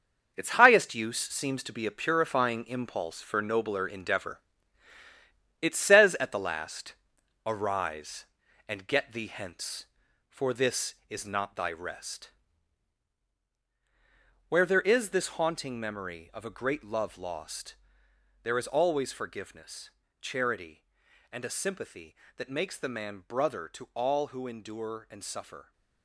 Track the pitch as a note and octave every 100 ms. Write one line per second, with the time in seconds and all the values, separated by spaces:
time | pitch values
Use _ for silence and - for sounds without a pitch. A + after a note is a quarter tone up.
0 | _ _ _ - - - B3+ G#3+ - A#2
1 | A2 - - - C#3 C3 - A#2+ A2 -
2 | - E3 D#3+ C3+ B2 A#2 A#2 B2+ A#2+ G#2
3 | E2 - - G#2 G#2 A2+ G#2+ G2 F#2+ G2
4 | F#2 F#2+ - - _ _ _ _ - -
5 | - - _ _ _ _ E3 - - G3+
6 | G3+ E3 B2+ G#2 F#2 D#2+ D#2+ - - -
7 | _ _ _ _ A2 G#2+ G#2 G2 E2+ D#2
8 | D2 - - _ _ _ - G2+ G2 C#3
9 | - A#2+ G#2+ - F#2+ - - - - _
10 | _ _ _ - C3+ A#2 B2+ - - -
11 | _ A2 G#2 G2+ G2+ - F2 E2 F2 D2+
12 | - - - _ _ _ _ _ _ _
13 | _ _ _ _ _ _ _ _ _ _
14 | _ _ _ _ _ E3 F3 F#3+ F#3 B3
15 | G#3 F#3+ - - E3 D#3+ C#3 A#2+ A2 G#2
16 | F#2 E2+ E2 A2 A2 F#2+ B2+ D3 G#2 A2+
17 | G2+ - F2+ D#2+ D#2+ - - - _ _
18 | _ _ _ _ A#2 A#2+ - C#3+ F3 D3
19 | B2+ - G2+ G#2 F#2 D#2+ - - - _
20 | _ _ - C3 B2 G#2+ E2 D#2 _ _
21 | _ _ _ B2 A#2+ - G3 F#3+ - -
22 | D#2+ _ - - B2+ C#3 F#3+ - C#3 A#2
23 | G#2 G2+ _ A#2+ D3 A2 E2 - - -
24 | B2+ C#3+ C#3 C3 B2+ A2+ G#2 A2 A2 A2
25 | A2 G#2 - G#2+ - D2+ - _ _ _